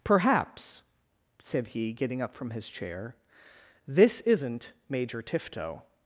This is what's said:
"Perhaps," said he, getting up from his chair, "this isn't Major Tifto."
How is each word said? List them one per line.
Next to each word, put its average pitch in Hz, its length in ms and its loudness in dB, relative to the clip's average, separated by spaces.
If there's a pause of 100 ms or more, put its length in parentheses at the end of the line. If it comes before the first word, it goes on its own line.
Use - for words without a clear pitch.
"Perhaps," 202 800 2 (560)
said 123 280 -4
he, 113 260 -4
getting 127 280 -4
up 120 140 -6
from 123 160 -10
his 113 180 -8
chair, 95 460 -10 (720)
"this 185 340 6
isn't 139 520 0 (160)
Major 123 320 -4
Tifto." 82 640 -6 (220)